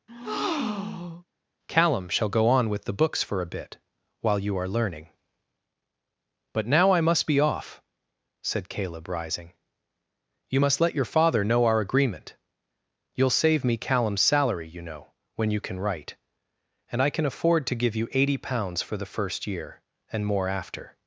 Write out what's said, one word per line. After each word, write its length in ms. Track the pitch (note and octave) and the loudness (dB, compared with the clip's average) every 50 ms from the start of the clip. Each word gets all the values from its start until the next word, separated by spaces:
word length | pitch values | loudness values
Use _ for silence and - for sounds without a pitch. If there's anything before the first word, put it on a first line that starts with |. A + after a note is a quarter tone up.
| _ - A#3 A#3+ B3 G#4+ G#4+ - C#4 - D#4+ D4+ A#3 G#3 G#3 G3+ F3+ E3+ D#3+ E3 F3 F3 E3 F3 - _ _ _ _ _ _ _ _ | _ -20 -18 -12 -8 -6 -4 -2 -2 -2 0 0 -2 -2 -2 -4 -6 -6 -8 -8 -10 -10 -12 -14 -18 _ _ _ _ _ _ _ _
Callum 420 | - - E3 E3+ E3+ C3+ G2 F#2 F2 | -2 2 2 4 4 2 0 -2 -4
shall 200 | - - A2+ G#2 | -2 -2 0 2
go 180 | G#2 A2+ A2 | 2 2 4
on 220 | A2+ C3 C3 A#2+ G#2+ | 4 4 4 2 2
with 160 | G#2 G2 _ | -2 -2 _
the 80 | - G#2 | -6 0
books 300 | G2 D#3+ D3+ - - - | 0 0 0 0 -6 -4
for 180 | - G#2+ F#2 | -2 -2 -4
a 40 | F2 | -2
bit, 320 | E2+ - F2 D2+ - - _ _ _ _ _ _ _ _ _ | -4 -6 -8 -8 -10 -16 _ _ _ _ _ _ _ _ _
while 200 | - A2 G#2 G2+ | 0 0 0 0
you 180 | G2 G2+ G2 | 0 -2 -2
are 100 | F#2 F#2 | -2 -2
learning. 420 | F#2 G2 A#2 A2+ G2+ E2+ D#2 D#2+ - _ _ _ _ _ _ _ _ _ _ _ _ _ _ _ _ _ _ _ _ _ _ _ _ _ _ _ _ _ | -2 0 0 0 -2 -4 -8 -16 -18 _ _ _ _ _ _ _ _ _ _ _ _ _ _ _ _ _ _ _ _ _ _ _ _ _ _ _ _ _
But 140 | A#2 G#2 | -2 0
now 240 | A2 C#3 D#3+ F#3 G3 | 2 4 4 6 6
I 100 | F#3+ E3+ | 4 4
must 260 | D#3+ D#3+ E3+ - - | 4 4 2 2 2
be 140 | - D3 C#3 | 2 2 4
off," 420 | D3 D3+ G2+ D2+ - - - - _ _ _ _ _ _ _ _ _ _ _ _ | 4 2 2 -2 -4 -8 -18 -20 _ _ _ _ _ _ _ _ _ _ _ _
said 280 | - - - G#2+ F#2 - | -8 -4 -4 -4 -4 -4
Caleb, 380 | - - G2 F2+ E2 E2 E2 | -4 -4 -4 -4 -4 -8 -6
rising. 440 | F#2 F2+ E2 E2 D#2+ - - E2+ E2+ _ _ _ _ _ _ _ _ _ _ _ _ _ _ _ _ _ _ _ _ | -4 -4 -4 -4 -4 -6 -8 -8 -16 _ _ _ _ _ _ _ _ _ _ _ _ _ _ _ _ _ _ _ _
"You 100 | C3 C3+ | 2 2
must 220 | C#3+ C#3+ - - | 2 2 4 2
let 140 | E3 E3+ - | 2 2 2
your 100 | D3+ B2 | 0 -2
father 400 | - - D#3+ D#3+ E3 C3+ A2 G2+ | 2 4 4 4 6 4 2 2
know 220 | G#2+ A#2 A#2+ A#2+ | 4 4 4 4
our 140 | A2+ A2+ A2 | 4 4 2
agreement. 560 | G#2+ G2 - C3+ C#3 B2 F#2 - - - - _ _ _ _ _ _ _ _ _ _ _ _ _ _ _ _ | 0 2 2 2 2 2 -2 -6 -12 -18 -20 _ _ _ _ _ _ _ _ _ _ _ _ _ _ _ _
You'll 160 | - C3 C3 | 2 2 2
save 340 | - - - D#3+ D#3+ D3 B2+ | 2 2 2 2 2 4 2
me 120 | B2 A#2 | 0 0
Callum's 460 | A#2 - - C3+ B2 A#2+ G#2+ G#2 G2 | 0 0 0 0 2 2 0 0 0
salary, 460 | - - D3 D3 C#3+ B2+ G2 E2+ E2 E2 | 2 2 2 2 2 0 -2 -4 -6 -8
you 120 | E2 F2 | -10 -10
know, 280 | E2+ E2 D#2 D2+ - _ _ _ _ _ _ | -8 -8 -10 -10 -14 _ _ _ _ _ _
when 140 | - A2 G#2+ | -2 0 0
you 100 | G#2 G#2 | 0 -2
can 180 | - - F#2+ F2+ | -4 -6 -6 -4
write; 360 | G2 G#2 F#2 D#2 D2 - - _ _ _ _ _ _ _ _ _ _ _ _ _ _ _ | -2 -2 -2 -4 -8 -14 -18 _ _ _ _ _ _ _ _ _ _ _ _ _ _ _
and 120 | - A#2 | -2 0
I 80 | C3 D3 | 0 0
can 160 | - - D#3 | 0 0 -2
afford 400 | C#3 - - - E3+ E3+ D#3+ C3+ | -2 -2 0 2 2 2 2 0
to 80 | - B2+ | -2 -2
give 220 | A2+ A#2+ A#2 G#2 | 0 0 0 0
you 120 | A2 A2+ - | 0 -2 0
eighty 260 | - C3+ C#3 C#3 C#3 C3 | 2 2 2 2 0 -2
pounds 420 | - - C3 A#2 G#2 F#2 F2+ - | -2 -4 -4 -2 -2 -2 -4 -6
for 160 | - - G#2+ | -4 -4 -4
the 160 | F#2+ G2 - | -6 -6 -6
first 340 | - - G2+ F#2 - - - | -4 -4 -4 -2 -4 -6 -6
year, 360 | G#2+ G2 F2 D#2+ D2+ - _ _ _ _ _ _ _ | -4 -4 -6 -6 -10 -12 _ _ _ _ _ _ _
and 140 | - G#2+ G#2 | -4 -2 0
more 240 | G#2 G2+ G2 F#2 F#2+ | 0 0 0 0 0
after." 460 | G2 F#2+ F2+ - - - - - _ _ _ | -2 -4 -6 -8 -12 -14 -14 -16 _ _ _